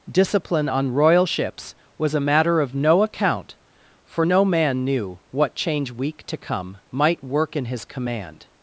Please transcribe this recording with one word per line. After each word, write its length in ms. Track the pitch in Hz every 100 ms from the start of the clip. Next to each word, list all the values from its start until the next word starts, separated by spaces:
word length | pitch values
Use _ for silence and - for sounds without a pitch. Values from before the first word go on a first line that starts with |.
| -
Discipline 580 | 143 190 196 - 160 147
on 260 | 131 135
royal 340 | 127 156 175
ships 520 | 185 - 107 - - - _ -
was 160 | 151
a 80 | 147
matter 400 | 139 151 160 170
of 140 | 135
no 280 | 135 151 175
account, 520 | 214 - 196 107 82 - _ _ _ _
for 220 | _ -
no 220 | 165 185
man 400 | 196 170 151 131
knew 360 | 131 131 98 90 _
what 260 | 135 143 -
change 360 | - 151 131
week 340 | 120 139 - -
to 100 | -
come 420 | - 113 92 101 _
might 320 | 131 151 170
work 340 | 131 143 156 151
in 100 | 117
his 180 | 123
command. 640 | - - 123 117 87 78 - _